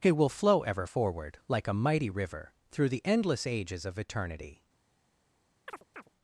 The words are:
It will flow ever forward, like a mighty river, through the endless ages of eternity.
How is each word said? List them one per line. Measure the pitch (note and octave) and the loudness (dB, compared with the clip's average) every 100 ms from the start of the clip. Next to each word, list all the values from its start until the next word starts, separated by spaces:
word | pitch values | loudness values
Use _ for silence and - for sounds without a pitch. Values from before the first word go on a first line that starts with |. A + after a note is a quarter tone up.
It | F#3+ D3+ | 4 6
will | C#3+ | 4
flow | - G3+ F#3 | 4 4 4
ever | A#2 F#2+ | 2 -2
forward, | F2 C3 G#2 E2+ D2 - - | -2 0 0 0 -10 -14 -2
like | A#2+ - | -2 0
a | |
mighty | G2+ C3+ D#3 A#2+ | 0 2 0 -2
river, | F#2+ F#2+ D#2 - _ _ | -4 -6 -6 -14 _ _
through | - C#3 | 0 0
the | C3 | 2
endless | F#3 A3+ F#3+ C3 C3+ | 0 2 2 -2 -2
ages | A#2 F2 F2+ | -4 -4 -6
of | F#2+ F2+ | -6 -8
eternity. | - - F2 D#2 D2 - _ _ _ _ _ _ _ _ _ _ - A4+ - - - _ | -6 -6 -6 -8 -14 -18 _ _ _ _ _ _ _ _ _ _ -18 -18 -18 -20 -20 _